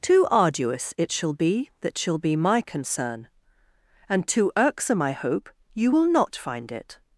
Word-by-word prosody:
"Too 370 +1 +5
arduous 130 -7 +2
it 165 0 -1
shall 160 -3 -1
be 180 - 0
that - - -5
shall 170 -5 -1
be 155 0 -1
my 195 +9 +3
concern; 125 - -5 0.8
and 190 -3 0
too 205 +1 +2
irksome 290 +2 +2
I - - 0
hope - - -4 0.2
you 235 +2 +1
will 320 +4 +4
not 330 -2 +2
find 120 -1 -9
it. 115 - -12
165 Hz, 165 wpm, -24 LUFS, -, 0.8 s, Too